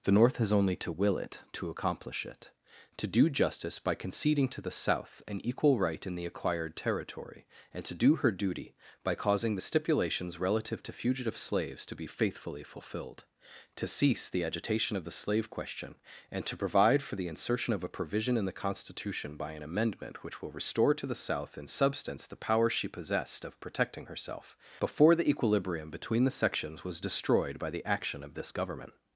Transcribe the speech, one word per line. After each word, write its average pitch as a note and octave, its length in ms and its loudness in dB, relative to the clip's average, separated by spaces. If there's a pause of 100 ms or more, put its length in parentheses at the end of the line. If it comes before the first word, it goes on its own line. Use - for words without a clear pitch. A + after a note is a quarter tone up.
The - 80 4
North A2 260 8
has G#2+ 140 2
only G2+ 260 4
to - 140 -4
will F2+ 280 2
it - 240 -8 (120)
to F2 160 -6
accomplish - 560 -4
it; - 260 -14 (440)
to - 120 -4
do A#2 220 6
justice F2 520 0
by F2 140 0
conceding C#3+ 540 0
to - 120 -8
the - 100 -6
South - 560 -2
an G2+ 180 -6
equal B2+ 320 4
right E2 300 0
in F2+ 80 -4
the F2 100 -4
acquired E2+ 520 -2
territory, - 720 -6 (260)
and F2+ 120 -8
to F2+ 100 -4
do B2 200 6
her C3 160 2
duty F#2 460 -4 (260)
by F2+ 120 0
causing G#2 420 2
the F#2 40 -2
stipulations F2+ 800 0
relative G2+ 440 0
to - 100 -10
fugitive B2 420 -2
slaves D#2 520 -2
to - 80 -8
be D#2+ 100 -6
faithfully D#2+ 580 -2
fulfilled; - 640 -10 (500)
to - 120 -2
cease - 420 2
the F2 160 0
agitation G2+ 520 -2
of F2 80 -4
the E2+ 60 -6
slave G#2+ 380 0
question, - 460 -8 (360)
and F#2+ 140 -4
to - 120 -4
provide G2+ 440 6
for - 140 -6
the F#2 120 -2
insertion A#2 460 0
of F2 100 0
a F2 60 -4
provision A2 480 0
in G#2 80 2
the F#2 80 -2
Constitution - 840 -6
by D2+ 180 -6
an D2+ 100 -8
amendment F#2 600 -2
which - 200 -10
will D2+ 80 -6
restore A2+ 420 2
to D3 140 -2
the B2+ 80 -4
South D2+ 420 -4
in - 100 -8
substance - 600 0
the - 100 -12
power A2+ 320 2
she - 180 -2
possessed F2+ 580 -4
of D2 160 -12
protecting - 440 -2
herself, - 540 -10 (200)
before D#3+ 360 8
the D#3+ 120 2
equilibrium F#2+ 640 2
between A2+ 360 2
the C3 120 2
sections - 480 -2
was F2+ 160 -4
destroyed F2+ 560 2
by D#2+ 140 -4
the E2+ 120 -4
action G2+ 400 -2
of C#2+ 120 -14
this D#2 160 -6
government. F2+ 420 -6 (240)